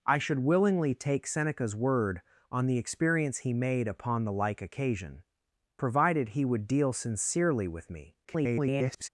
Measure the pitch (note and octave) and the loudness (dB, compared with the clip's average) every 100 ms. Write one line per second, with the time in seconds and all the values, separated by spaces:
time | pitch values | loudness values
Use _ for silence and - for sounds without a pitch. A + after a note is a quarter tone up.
0 | - C#3+ - C#3+ C3 F3+ G3+ F#3 D3+ B2+ | 2 0 2 0 4 4 4 4 2 0
1 | C#3+ C#3 - D#3 D3+ D3 A#2 G#2 C3 B2+ | 0 -2 -2 -2 -2 -2 -4 0 2 2
2 | G#2 F2+ _ _ _ B2 B2+ B2 - - | 0 -2 _ _ _ -2 0 0 -2 -2
3 | E3 E3 D3 - C3 A#2+ B2+ B2+ A2 F#2+ | 2 2 0 -2 -2 0 0 0 -2 -4
4 | B2 A#2 A2 G2 G#2 G#2 F#2+ - C3+ G2+ | -2 -2 0 0 -2 -2 -8 -4 -2 -2
5 | E2+ C#2 - _ _ _ _ - C3 B2+ | -6 -14 -20 _ _ _ _ -6 -2 2
6 | E3 D#3 A#2 C3+ C3+ A#2 G#2 C#3 C#3 - | 2 2 0 -2 0 0 0 0 0 -2
7 | A#2+ G#2+ - E3+ F3 B2+ F#2 E2 - E2 | -4 -2 -2 2 2 2 -2 -6 -12 -16
8 | D2 _ - E3 B2+ A#2 C3+ C#3 C3 - | -16 _ -6 -2 2 2 2 0 -2 -4
9 | - | -14